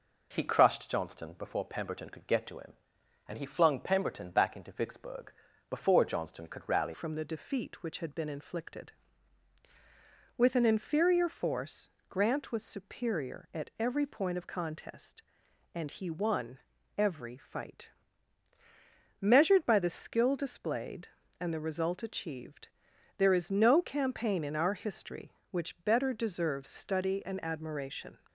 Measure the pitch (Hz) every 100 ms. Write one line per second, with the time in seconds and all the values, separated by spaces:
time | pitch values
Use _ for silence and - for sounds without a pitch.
0 | _ _ _ - - - 123 - - 113
1 | 90 - 80 87 101 104 95 - 95 92
2 | 85 - - 113 - 80 - - _ _
3 | _ _ - 110 139 - 165 131 - 190
4 | 147 - 90 104 95 104 92 - 113 -
5 | - 55 - - _ _ _ 127 - 180
6 | 113 90 82 - 82 104 - 90 80 82
7 | 165 156 156 156 - 269 180 - 165 -
8 | 160 156 151 147 - 170 - - - _
9 | _ _ _ _ _ _ _ - - -
10 | - - _ - 247 254 233 220 - 294
11 | 349 349 349 - 165 120 151 - - _
12 | _ 185 208 285 - 220 - 196 _ -
13 | 240 190 127 - - 165 - - 233 247
14 | 294 - 185 180 - - 165 156 - -
15 | - - _ _ _ _ _ 175 151 -
16 | 185 160 214 165 120 135 _ _ _ -
17 | 208 151 117 127 - - - - - _
18 | _ _ _ _ _ _ _ - _ _
19 | _ _ 196 247 311 392 - 214 175 -
20 | - 226 247 277 277 - 165 127 117 127
21 | - _ _ _ 175 160 156 156 165 175
22 | 226 - 175 127 - - - _ _ _
23 | _ - 196 180 165 196 226 311 349 285
24 | 262 - 233 190 147 151 175 202 214 -
25 | - - - _ _ 180 165 - - 233
26 | 262 226 226 175 165 139 139 - - 190
27 | 185 196 - 190 165 160 160 151 135 -
28 | - - _